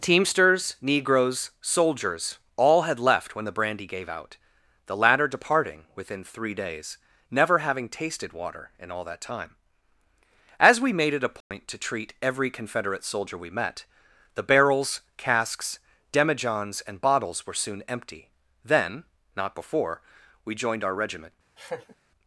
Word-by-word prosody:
Teamsters, 185 Hz, +1 st, +5 dB
negroes, 130 Hz, -2 st, +2 dB
soldiers, 150 Hz, -, 0 dB, 0.2 s
all 160 Hz, +5 st, +6 dB
had 160 Hz, -7 st, -2 dB
left 130 Hz, +2 st, +2 dB
when 110 Hz, -, -7 dB
the 105 Hz, -, -6 dB
brandy 110 Hz, -2 st, -3 dB
gave 95 Hz, 0 st, -10 dB
out; 80 Hz, -, -11 dB, 0.5 s
the 95 Hz, -, -6 dB
latter 130 Hz, +7 st, +6 dB
departing 135 Hz, -, -2 dB
within 95 Hz, 0 st, -11 dB
three 110 Hz, +1 st, -8 dB
days, 75 Hz, -4 st, -8 dB, 0.3 s
never 175 Hz, +1 st, +5 dB
having 135 Hz, -5 st, -2 dB
tasted 160 Hz, +7 st, -7 dB
water -, -, -11 dB
in 90 Hz, -, -17 dB
all 90 Hz, 0 st, -8 dB
that 85 Hz, -, -12 dB
time. -, -, -10 dB, 1.0 s
As 240 Hz, 0 st, +10 dB
we 275 Hz, -2 st, +2 dB
made 155 Hz, -7 st, +1 dB
it 145 Hz, -, -2 dB
a -, -, +1 dB
point -, -, -16 dB
to -, -, -9 dB
treat 110 Hz, -2 st, -7 dB
every 130 Hz, 0 st, -1 dB
Confederate 100 Hz, -4 st, -5 dB
soldier 100 Hz, -3 st, -5 dB
we 85 Hz, -1 st, -14 dB
met, -, -, -5 dB, 0.5 s
the -, -, -5 dB
barrels, 140 Hz, 0 st, +4 dB, 0.2 s
casks, 115 Hz, -4 st, 0 dB, 0.3 s
demijohns, 115 Hz, -9 st, 0 dB
and 100 Hz, -3 st, -13 dB
bottles 135 Hz, -, +1 dB
were -, -, -11 dB
soon 105 Hz, 0 st, -4 dB
empty, 120 Hz, -11 st, -11 dB, 0.3 s
then, -, -, +2 dB, 0.3 s
not -, -, -4 dB
before, -, -, -4 dB, 0.4 s
we 110 Hz, -, -6 dB
joined 115 Hz, 0 st, -3 dB
our 95 Hz, -, -2 dB
regiment. 110 Hz, 0 st, -6 dB
125 Hz, 145 wpm, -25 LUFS, 100-145 Hz, 1.0 s, As